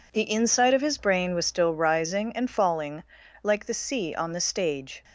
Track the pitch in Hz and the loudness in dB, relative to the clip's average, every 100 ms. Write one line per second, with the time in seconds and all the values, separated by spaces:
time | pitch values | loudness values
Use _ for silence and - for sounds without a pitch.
0 | - 214 208 214 226 254 247 269 302 285 | -4 -4 0 0 2 4 4 4 2 0
1 | 202 185 180 175 170 - 170 160 160 160 | 0 2 0 -2 -2 2 0 2 2 2
2 | 160 196 220 233 254 - 185 160 147 151 | 0 -2 -4 -4 -4 2 2 2 -6 -8
3 | - - - - 208 208 - 226 - 269 | -14 -20 -20 -6 0 0 -2 -8 -4 -4
4 | 165 - 165 175 - - 175 139 135 - | -2 -4 -4 -2 -4 0 -2 -2 -8 -16
5 | _ | _